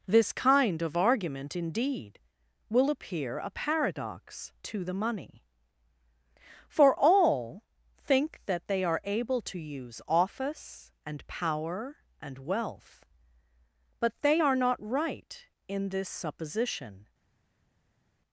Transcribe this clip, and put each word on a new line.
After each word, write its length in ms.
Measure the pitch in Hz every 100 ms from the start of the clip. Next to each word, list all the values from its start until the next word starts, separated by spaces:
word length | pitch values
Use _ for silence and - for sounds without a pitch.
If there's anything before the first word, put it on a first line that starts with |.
This 280 | - 220 214
kind 480 | - 254 277 240 160
of 160 | 165 165
argument 600 | 202 254 175 135 143
indeed 640 | 175 170 165 269 240 107 - _ _ _ _ _
will 200 | 233 277
appear 480 | 294 - 170 131 131
a 120 | -
paradox 1040 | - - 320 254 - 117 90 - - - _
to 200 | - 208
the 100 | 175
money. 500 | 185 220 214 113 - _ _ _ _ _ _ _ _ _ _ - - _
For 280 | - 277
all 680 | - 311 392 302 135 117 175 _ _ _ _
think 420 | - 269 302 -
that 220 | - 175 -
they 160 | 190
are 180 | 180 165
able 380 | 202 208 240 254
to 180 | - 185
use 420 | 156 143 120 - -
office 840 | 170 185 - 285 311 - - - _
and 200 | 151 151 -
power 720 | - 170 151 160 185 254 302 _ _
and 180 | 143 131
wealth, 680 | 135 208 196 95 - - _ _ _ _ _ _ _ _ _ _
but 140 | 233 _
they 200 | 294 320
are 180 | 294 262
not 200 | 247 254
right 680 | 214 262 320 123 _ - - _ -
in 200 | 196 196
this 200 | 190 190
supposition. 1000 | - 160 - 151 208 240 - 117 95 101 _ _ _ _ _ _ _ _ _ _ _ _